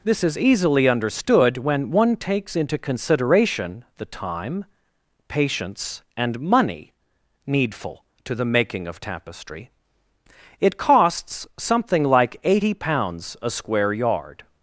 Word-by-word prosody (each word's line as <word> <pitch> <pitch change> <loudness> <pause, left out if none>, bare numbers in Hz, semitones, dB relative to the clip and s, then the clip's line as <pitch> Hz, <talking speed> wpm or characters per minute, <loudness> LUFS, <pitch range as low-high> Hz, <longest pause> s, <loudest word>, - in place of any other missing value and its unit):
This 220 -3 0
is 165 -3 0
easily 170 - +4
understood 125 - +3
when 140 +1 -2
one 225 +5 +4
takes 200 -1 -4
into 150 -2 -2
consideration 125 - +1
the - - -8
time, 90 - -7 0.6
patience 135 -10 -3 0.2
and 120 -1 -2
money 215 - +1 0.5
needful 130 -7 -3 0.2
to 125 - -4
the 125 +1 -3
making 115 -7 0
of 85 - -11
tapestry; - - -12 0.9
it 195 -1 +2
costs 250 - +3
something 215 -9 +1
like 125 -4 +3
eighty 210 +2 +2
pounds 120 - -4
a 120 - -3
square 105 -2 -1
yard. 115 +2 -3
140 Hz, 120 wpm, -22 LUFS, 120-190 Hz, 0.9 s, easily